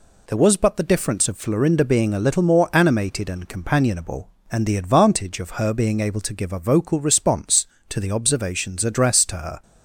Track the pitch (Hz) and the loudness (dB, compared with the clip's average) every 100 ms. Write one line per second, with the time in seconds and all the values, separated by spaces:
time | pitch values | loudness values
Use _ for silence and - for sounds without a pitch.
0 | _ _ - 110 190 196 208 - 170 - | _ _ -6 2 4 4 0 0 0 0
1 | - 104 - 101 - 104 147 165 131 120 | 0 -2 -4 -4 -4 0 2 2 2 2
2 | 110 104 120 185 170 165 170 160 170 113 | 2 0 0 2 4 4 4 4 4 2
3 | 98 - 95 90 90 95 85 147 127 87 | -2 -6 -8 -8 -10 -10 -2 0 0 -2
4 | 82 65 - _ _ 117 107 101 90 135 | -8 -10 -12 _ _ -4 -2 -2 2 4
5 | 214 - 95 - 92 - 107 113 113 107 | 4 2 -4 -10 -10 -4 -2 0 0 0
6 | 107 104 - 104 95 92 87 156 - 156 | -2 -4 -8 -6 -6 -4 2 0 2 -4
7 | 147 - - 104 - - - _ _ - | 0 0 0 -2 0 -2 -2 _ _ -6
8 | 98 107 117 139 98 90 - 92 113 110 | -4 -2 -2 -2 -2 -6 -8 -4 -4 0
9 | 127 - - 90 78 - _ _ | 2 2 0 -4 -10 -12 _ _